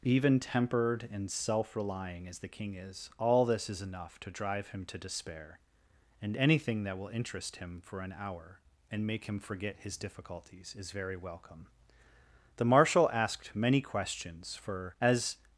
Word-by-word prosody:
Even 130 +1 +6
tempered 120 -2 +1
and 100 -1 -5
self 110 +3 0
relying 95 -4 -5
as 90 -1 -11
the - - -9
king 100 -2 -8
is, 95 0 -11
all 120 +2 +6
this 115 -2 0
is 100 -2 -6
enough 90 -3 -11
to 100 - -10
drive 100 +1 -4
him 95 -2 -9
to - - -9
despair; 80 -5 -8 0.6
and 105 0 -4
anything 135 -6 +4
that 95 -1 -4
will 100 +1 -9
interest 115 +2 -5
him 90 -1 -11
for 95 +1 -10
an 95 0 -8
hour, 90 -3 -10 0.3
and 105 0 -3
make 110 -1 -3
him 100 -2 -5
forget 105 -1 -6
his 100 -2 -7
difficulties, 90 0 -12
is 95 -1 -9
very 95 -1 -5
welcome." 85 -2 -13 0.9
The 120 - 0
marshal 150 +6 +9
asked 110 -2 -1
many 125 +5 +5
questions 90 -7 -5
for, 95 -3 -8
as 120 0 +4
100 Hz, 165 wpm, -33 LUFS, 95-115 Hz, 0.9 s, marshal